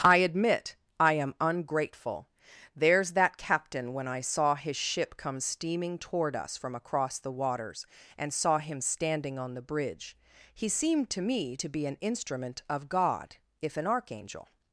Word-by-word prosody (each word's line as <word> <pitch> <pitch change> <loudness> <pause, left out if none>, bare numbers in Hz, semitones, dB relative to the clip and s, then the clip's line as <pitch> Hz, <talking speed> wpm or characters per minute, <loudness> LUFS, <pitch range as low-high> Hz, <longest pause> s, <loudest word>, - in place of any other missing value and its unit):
I 180 0 +12
admit 185 +5 +3 0.2
I 160 0 +8
am 140 -3 -1
ungrateful. 160 -2 -1 0.5
There's 175 +3 +6
that 185 0 +5
captain 145 -6 -1
when 135 -1 -5
I 130 0 -3
saw 145 +3 +3
his 145 0 -5
ship - - 0
come 135 -2 -6
steaming 170 +5 -2
toward 165 -5 -1
us - - -5
from 130 - -7
across 130 +2 -2
the 135 - -7
waters 125 -4 -3 0.3
and 145 0 -4
saw 160 +2 +4
him 155 -3 -7
standing 150 -1 0
on 130 -1 -6
the 125 - -9
bridge, 125 - -5 0.4
he 220 - -3
seemed 305 - +2
to 190 - -1
me 200 - -1
to 160 +5 -4
be 150 0 -3
an 140 -1 -4
instrument 140 - -4
of 145 -1 -4
God, 185 -2 +1 0.2
if 155 -1 -5
an 150 - -2
archangel. 120 - -3
150 Hz, 165 wpm, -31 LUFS, 130-175 Hz, 0.5 s, I